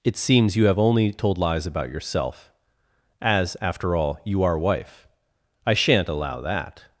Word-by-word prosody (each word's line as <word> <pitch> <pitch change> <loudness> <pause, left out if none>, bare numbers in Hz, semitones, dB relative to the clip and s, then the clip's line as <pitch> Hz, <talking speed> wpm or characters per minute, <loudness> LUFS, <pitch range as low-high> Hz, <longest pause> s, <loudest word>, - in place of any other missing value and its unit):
It 120 - -1
seems 120 -7 +4
you 110 -1 +4
have 100 0 +4
only 110 -1 +4
told 100 -2 -1
lies 80 -3 -1
about - - -5
yourself. 65 0 -6 0.7
As, 95 -5 +1
after 90 -1 -2
all, 75 -2 -2
you 100 -2 -2
are 90 -3 +2
wife, 95 +5 -3 0.6
I - - +3
shan't - - +4
allow 75 -4 -5
that. - - -6
95 Hz, 165 wpm, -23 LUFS, 80-105 Hz, 0.7 s, seems